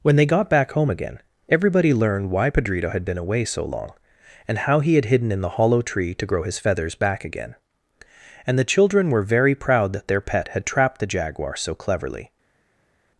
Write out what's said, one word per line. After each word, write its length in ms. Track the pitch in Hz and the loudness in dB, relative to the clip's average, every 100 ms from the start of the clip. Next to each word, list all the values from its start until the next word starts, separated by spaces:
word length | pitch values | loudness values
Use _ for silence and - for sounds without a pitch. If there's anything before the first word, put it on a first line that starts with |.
When 140 | 151 | 4
they 100 | 147 | 4
got 240 | 143 165 214 | 4 2 2
back 220 | 151 135 | 0 2
home 180 | 151 147 | 0 0
again, 300 | 82 57 - _ _ - | -2 -8 -10 _ _ 0
everybody 420 | 160 202 185 165 | 2 4 4 4
learned 380 | 120 110 98 98 | 4 2 0 -2
why 180 | 92 131 | 0 2
Pedrito 440 | 147 107 90 85 | 0 0 -4 -2
had 140 | 95 | -4
been 140 | 90 87 | -4 -6
away 260 | 85 117 | -4 -4
so 200 | 113 - | -4 -6
long, 300 | 78 60 52 - _ _ - - - | -6 -8 -10 -16 _ _ -20 -18 -8
and 120 | 107 | -4
how 200 | - 147 | 0 0
he 140 | 151 | 4
had 120 | 156 110 | 2 4
hidden 260 | 127 117 | 0 2
in 100 | 95 | -2
the 160 | 90 - | -2 0
hollow 240 | 113 120 | 2 2
tree 320 | 120 104 87 92 | 0 -4 -4 -4
to 100 | 98 | -2
grow 180 | 92 | -2
his 160 | 87 - | -2 -4
feathers 340 | 107 92 82 | -2 -2 -4
back 300 | - 101 95 | -2 -2 -2
again. 320 | 92 - 113 - _ _ _ _ - - - - - | -8 -10 -12 -16 _ _ _ _ -20 -20 -20 -10 -2
And 120 | 127 | 0
the 60 | |
children 460 | 127 - 202 202 175 | 2 4 4 4 2
were 140 | 113 | 0
very 320 | 101 117 139 135 | 2 2 2 0
proud 380 | - 127 98 | 2 2 2
that 140 | 98 - | -4 -2
their 140 | 98 | -2
pet 280 | - 98 - | 0 -4 -2
had 160 | - - | -6 -2
trapped 340 | - 131 - | 0 0 0
the 80 | 104 | -4
jaguar 480 | 95 80 73 71 - | -4 -4 -6 -8 -6
so 180 | - | -8
cleverly. 580 | 78 - 90 69 55 - _ _ _ _ _ _ _ _ | -6 -4 -4 -4 -10 -16 _ _ _ _ _ _ _ _